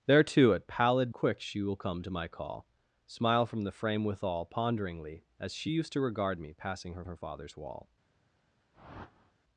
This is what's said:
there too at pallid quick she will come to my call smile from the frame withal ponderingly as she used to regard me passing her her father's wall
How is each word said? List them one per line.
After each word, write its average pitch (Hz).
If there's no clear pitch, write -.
there 147
too 127
at 85
pallid 123
quick 117
she -
will 98
come 90
to 90
my 90
call -
smile 120
from 113
the 98
frame 107
withal 95
ponderingly 87
as 98
she -
used 160
to 147
regard 101
me 80
passing 95
her 90
her 87
father's 73
wall 73